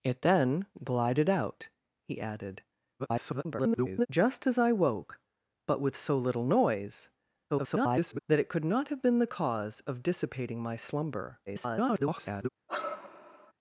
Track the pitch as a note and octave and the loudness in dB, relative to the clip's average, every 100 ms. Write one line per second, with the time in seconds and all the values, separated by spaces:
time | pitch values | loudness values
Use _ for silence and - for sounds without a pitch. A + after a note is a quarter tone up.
0 | C3 B2 E3 F#3 B2+ D3+ G3+ - B2+ B2 | -2 2 4 6 4 2 -4 -10 -2 0
1 | A#2+ C3 D#3 F#3+ G2 - - _ _ _ | 2 2 2 2 -2 -6 -18 _ _ _
2 | - A2 A2 G#2+ G2+ F#2+ _ _ _ _ | -10 -6 -6 -6 -10 -12 _ _ _ _
3 | C3+ A#2 - B2+ E3 A#2 C3 A3+ B2+ F#2+ | -4 -2 -2 -6 -4 0 0 2 0 0
4 | A#3+ E3 A3+ - C4+ B3 A#3+ A3 D#3 G#2 | 0 4 2 2 0 2 2 4 2 2
5 | - - _ _ _ _ - C3 C#3 - | -8 -20 _ _ _ _ -2 0 0 -2
6 | - C#3 B2+ A#2+ B2 A3+ F#3+ G#2 G2+ - | -2 0 2 0 2 4 4 2 -4 -12
7 | - _ _ _ _ C#3+ C3 G3 B3+ B2 | -20 _ _ _ _ -2 0 0 2 2
8 | E3+ - - D3+ - E3+ D#3 A#3 C#4+ C#4 | 0 -8 2 2 4 -2 0 0 -2 0
9 | B3+ A#3+ A#3 - D3 A2+ G#2 - - B2 | 2 4 0 0 -2 0 -4 -6 -8 -4
10 | D3 F3+ C3 C3+ B2 A#2 A#2 A2+ - D3 | -2 -2 -4 -4 -6 -4 -6 -6 -4 -4
11 | D#3 G#2 - - - G2+ A#2+ A#2 - A3 | -4 -6 -8 -12 -12 -8 -4 0 0 0
12 | C#3+ - - G2+ C3 _ _ - - - | -2 -2 -6 -4 -6 _ _ -6 -6 -8
13 | - - - - - _ | -14 -20 -20 -20 -20 _